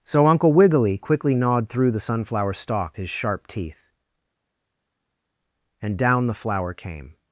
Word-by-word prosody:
So 145 -1 +3
Uncle 160 +1 +5
Wiggily 150 - +5
quickly 145 +2 -1
gnawed 125 -2 0
through 125 +1 +1
the 110 - -4
sunflower 105 -2 -3
stalk 100 -4 -5
his 95 -3 -9
sharp - - -5
teeth, 80 -2 -11 1.9
and 105 -2 -6
down 125 0 +2
the 115 - -2
flower 95 -5 -5
came. 80 -7 -15
115 Hz, 140 wpm, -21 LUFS, 100-130 Hz, 1.9 s, Uncle